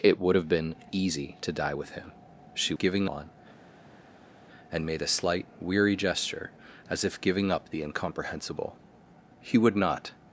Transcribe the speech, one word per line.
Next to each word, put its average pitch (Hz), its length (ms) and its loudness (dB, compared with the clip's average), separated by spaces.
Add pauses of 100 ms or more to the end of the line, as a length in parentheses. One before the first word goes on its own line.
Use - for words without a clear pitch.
"It 92 180 6
would 92 160 4
have 87 140 2
been 80 280 0 (160)
easy 87 500 -2
to - 100 -4
die 76 220 -2
with 71 160 -8
him," - 220 -14 (420)
she - 220 -2
giving 95 320 2
on, 73 240 -6 (1400)
and 80 140 -2
made 78 160 -4
a 76 60 -4
slight 90 400 0 (120)
weary 101 360 4
gesture - 560 -2 (360)
as 80 160 -2
if 95 160 -2
giving 95 320 2
up 82 180 -2
the 80 120 -4
incomprehensible. - 960 -6 (680)
"He - 160 0
would 110 180 6
not! 90 360 0 (220)